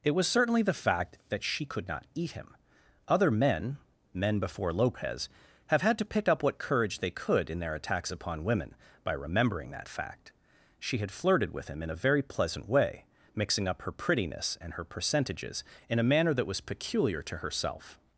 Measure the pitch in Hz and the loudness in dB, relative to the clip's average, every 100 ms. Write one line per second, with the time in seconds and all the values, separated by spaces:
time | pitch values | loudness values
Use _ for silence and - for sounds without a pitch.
0 | 151 165 180 233 240 233 208 156 104 87 | 2 2 2 2 4 4 2 2 2 2
1 | 90 - _ 104 - - 147 - 92 76 | 0 -6 _ -4 -2 -4 -4 -4 -4 -6
2 | - - 170 - - - _ _ _ _ | -6 -6 -6 -6 -14 -20 _ _ _ _
3 | - 175 185 107 135 82 104 147 _ _ | 0 4 6 6 4 4 -2 -6 _ _
4 | _ 90 101 104 95 - 92 85 120 - | _ 0 2 2 -2 -2 0 4 2 2
5 | 64 60 - - - _ - 151 190 226 | -8 -6 -10 -12 -20 _ 0 2 2 0
6 | 208 220 208 160 139 - - 131 107 - | -2 0 2 2 2 0 0 2 2 0
7 | 92 - - 139 78 85 82 78 - 92 | -4 -4 0 2 2 -4 -2 -4 -2 -2
8 | - 87 90 80 87 110 64 - - - | -2 -6 -6 -2 0 0 0 -12 -20 -6
9 | - 73 71 95 123 82 65 69 - - | -4 -2 0 2 2 0 -6 -12 -10 -8
10 | - - - _ _ _ _ _ - 117 | -8 -12 -20 _ _ _ _ _ -4 -4
11 | 98 - 185 180 90 73 - 73 80 85 | -4 -2 2 4 2 -4 -8 -6 -6 0
12 | 131 143 - - 85 - - 135 95 - | 2 2 0 -2 -2 -2 0 2 2 -2
13 | _ _ _ - 104 - 95 87 - - | _ _ _ -4 -2 0 0 -2 -6 -4
14 | - 151 85 - - - 85 - 82 - | 0 0 0 -4 -8 -8 -8 -8 -8 -6
15 | - 147 131 - 53 - - - - 117 | 0 0 0 -4 -8 -10 -14 -20 -4 0
16 | 117 147 165 131 90 95 - 101 - 233 | 2 4 4 0 -2 -4 -6 -10 -2 0
17 | 135 78 - 80 78 - 80 - - - | 0 0 -6 -6 -6 -4 -4 -6 -16 -20
18 | _ | _